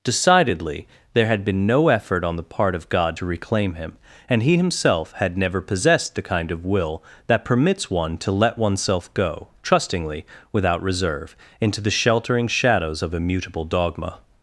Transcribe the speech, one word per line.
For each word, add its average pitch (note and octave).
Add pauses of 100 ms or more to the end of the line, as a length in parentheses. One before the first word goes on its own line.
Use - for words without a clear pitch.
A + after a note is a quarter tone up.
Decidedly A2+ (260)
there A2+
had G#2
been G2
no C#3+
effort G2+
on E2+
the E2
part G2
of E2
God E2
to -
reclaim F2+
him, D#2+ (320)
and A2+
he D#3+
himself D#3
had F#2
never F#2
possessed G#2+
the G#2
kind E2+
of E2
will F2 (240)
that A2
permits D3+
one E2
to -
let G#2+
oneself G2
go, E2 (120)
trustingly, D#2+ (280)
without F2
reserve, F2 (240)
into G#2
the G#2
sheltering A#2+
shadows F2
of E2
immutable E2+
dogma. E2+ (240)